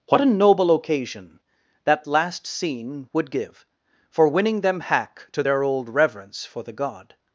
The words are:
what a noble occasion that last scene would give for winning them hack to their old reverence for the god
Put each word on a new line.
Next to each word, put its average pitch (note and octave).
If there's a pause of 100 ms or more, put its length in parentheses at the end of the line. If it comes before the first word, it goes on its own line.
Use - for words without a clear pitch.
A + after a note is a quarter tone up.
what A#3+
a C#4+
noble F#3+
occasion A#2+ (460)
that D3+
last D#3
scene C3+
would D#3
give B2 (440)
for D#3+
winning G#3
them F#3
hack -
to D3
their C#3
old C3
reverence A2+
for -
the A2+
god A2 (180)